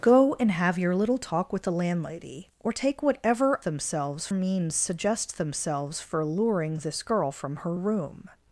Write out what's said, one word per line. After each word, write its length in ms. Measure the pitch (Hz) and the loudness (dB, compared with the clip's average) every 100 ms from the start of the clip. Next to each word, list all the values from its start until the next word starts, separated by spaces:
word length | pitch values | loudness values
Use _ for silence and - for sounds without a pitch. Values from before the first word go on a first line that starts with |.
"Go 340 | 233 254 269 - | 10 8 8 4
and 120 | 233 | 2
have 280 | 170 180 180 | 4 2 2
your 160 | 180 | 2
little 240 | 180 220 254 | 2 2 0
talk 340 | - 165 185 | 0 -2 -2
with 80 | 185 | -2
the 80 | - | -2
landlady 800 | 175 175 175 151 165 - 131 - _ | 0 0 0 -4 -10 -12 -14 -16 _
or 140 | - | -6
take 300 | - 269 285 | 0 -2 2
whatever 560 | 294 262 226 233 269 - | 0 2 0 2 2 2
themselves 640 | 180 147 - 156 143 143 - | -2 -4 -4 -4 -4 -6 -4
means 460 | 190 185 190 165 - | -2 0 0 0 -2
suggest 640 | - 170 202 226 - - | -2 -2 0 -2 -6 -6
themselves 640 | 156 139 165 143 143 160 | -6 -4 -4 -2 -4 -8
for 220 | - 165 | -6 -4
luring 540 | 151 170 233 190 156 156 | -2 0 0 0 -2 -4
this 240 | 156 - | -4 -6
girl 300 | - 220 143 | -2 0 0
from 240 | - 139 143 | -4 -8 -6
her 180 | 170 | -4
room. 560 | 175 190 214 139 - - - _ | -2 -2 -2 -4 -10 -20 -20 _